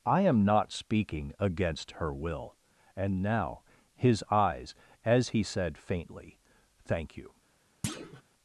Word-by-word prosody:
I 185 - +5
am 120 - +6
not 105 +1 +4
speaking 80 -10 -2
against 90 -5 -1
her - - -4
will.' 80 +3 -7 0.4
And 95 -1 -1
now 105 +1 -1 0.3
his 125 -4 +4
eyes 100 -13 +2 0.3
as 120 +1 +5
he 110 -3 +2
said 90 -6 -3
faintly, 85 -5 -8 0.5
'Thank - - -4
you.' - - -16
100 Hz, 120 wpm, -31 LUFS, 85-110 Hz, 0.5 s, am